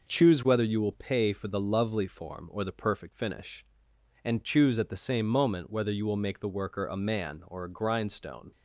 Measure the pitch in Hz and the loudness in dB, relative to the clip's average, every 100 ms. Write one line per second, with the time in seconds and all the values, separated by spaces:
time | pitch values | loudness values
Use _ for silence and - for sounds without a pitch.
0 | _ - 170 151 123 123 113 110 104 - | _ 6 8 8 6 4 4 2 0 -4
1 | - 127 107 101 104 101 101 110 117 110 | -2 2 2 0 -4 -2 2 2 2 -2
2 | 95 - 78 80 85 104 95 - 110 98 | -4 -6 -14 -12 -10 -6 -6 -2 -2 -2
3 | 85 - 110 - - - _ _ _ _ | -8 -8 -6 -6 -12 -18 _ _ _ _
4 | _ _ 117 113 - 151 143 113 104 95 | _ _ -4 -4 2 4 4 4 -2 -6
5 | - 120 110 127 135 90 - 110 104 104 | -4 -2 0 2 0 -2 -6 -4 -2 -2
6 | 104 101 101 - 104 98 95 - 98 95 | -2 -2 -2 -4 -6 -6 -6 -6 -6 -4
7 | 104 107 80 78 82 90 90 90 110 113 | -2 -2 -4 -10 -12 -10 -10 -4 -2 -2
8 | 104 - 78 62 - _ | -4 -6 -12 -12 -16 _